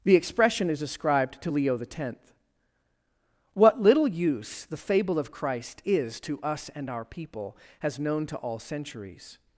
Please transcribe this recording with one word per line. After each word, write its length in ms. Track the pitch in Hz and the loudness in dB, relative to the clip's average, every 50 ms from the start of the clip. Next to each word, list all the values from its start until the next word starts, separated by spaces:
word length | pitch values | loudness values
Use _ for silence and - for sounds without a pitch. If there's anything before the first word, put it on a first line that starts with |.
| _ | _
The 120 | 196 190 | 8 6
expression 560 | 170 165 - - - 220 233 226 - 196 170 | 6 6 2 2 4 4 4 4 0 -2 -2
is 100 | 156 143 | -2 -2
ascribed 600 | 151 135 - - - 156 143 139 131 131 - - - | -4 -8 -8 -2 0 2 4 4 2 0 -4 -8 -6
to 80 | 175 | -2
Leo 280 | 147 147 143 135 127 | -2 0 2 0 0
X.: 380 | 117 120 - - - 151 123 113 _ _ _ _ _ _ _ _ _ _ _ _ _ _ _ _ _ _ _ _ _ _ _ _ _ _ _ | 0 -4 -10 -8 -8 -6 -8 -8 _ _ _ _ _ _ _ _ _ _ _ _ _ _ _ _ _ _ _ _ _ _ _ _ _ _ _
"What 280 | _ 190 214 220 - 269 | _ 6 6 6 6 8
little 260 | 202 202 269 311 311 | 6 6 6 6 4
use 580 | 262 170 165 175 165 139 107 113 - - - - | 0 0 0 0 0 0 -2 -6 -12 -14 -16 -12
the 120 | _ 160 | _ -14
fable 420 | 143 - - 196 190 214 180 180 156 | -12 -4 0 2 2 2 2 -2 -2
of 140 | 139 - | -2 -4
Christ 500 | - - 156 139 127 120 113 - - - _ | -8 -6 -4 -4 -4 -4 -8 -12 -18 -10 _
is 360 | - 196 165 127 113 113 - | 0 0 0 0 -4 -8 -10
to 200 | - - 147 - | -8 -8 -8 -4
us 300 | - 151 151 143 - - | -4 -6 -6 -6 -8 -12
and 180 | - 147 139 131 | -10 -10 -8 -8
our 160 | 123 117 113 | -8 -8 -10
people 520 | _ - 175 160 - - 110 101 98 - _ - - - _ | _ -12 -14 -14 -12 -10 -10 -10 -10 -12 _ -20 -20 -14 _
has 180 | - 147 123 139 | -6 -6 -4 -2
known 260 | 147 151 151 156 156 | -2 -2 -2 -2 -4
to 100 | 147 151 | -6 -8
all 240 | - - 123 113 113 | -8 -6 -6 -8 -8
centuries." 760 | - - 156 147 147 - - 117 101 95 85 - - - - _ _ _ _ | -8 -8 -8 -8 -8 -10 -12 -12 -12 -12 -14 -18 -20 -20 -20 _ _ _ _